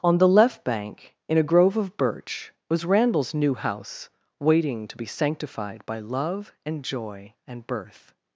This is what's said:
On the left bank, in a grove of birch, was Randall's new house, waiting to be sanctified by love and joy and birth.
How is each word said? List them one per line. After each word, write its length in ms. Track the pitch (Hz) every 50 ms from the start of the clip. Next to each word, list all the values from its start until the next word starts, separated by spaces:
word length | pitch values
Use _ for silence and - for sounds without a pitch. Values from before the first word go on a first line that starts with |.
| -
On 140 | 175 170
the 100 | 175 185
left 360 | 185 185 208 226 254 - - _
bank, 520 | 131 117 107 104 107 - - - - _ _ _ -
in 80 | 160
a 60 | 160 156
grove 340 | 143 165 175 180 190 190
of 180 | 220 202 185 _
birch, 560 | - 139 117 - - _ - - - - - _ _ _ _
was 160 | 165 165 170
Randall's 480 | 170 190 208 240 247 208 156 131 - -
new 180 | 151 147 147 131
house, 560 | - - 120 101 107 - - - - - - _ _ _ _ _ _
waiting 480 | 143 156 160 165 156 147 120 113 107
to 100 | 104 -
be 80 | - 117
sanctified 800 | - - - 151 143 156 - 156 - - - 104 101 98 - -
by 140 | - 110 113
love 520 | 107 107 123 131 147 165 185 202 202 - _ _ _
and 180 | 156 160 151 131
joy 520 | - 143 123 113 107 101 98 98 95 _ _ _
and 220 | - 120 120 113
birth. 440 | - 123 110 95 104 - - _ _ _ _ _ _ _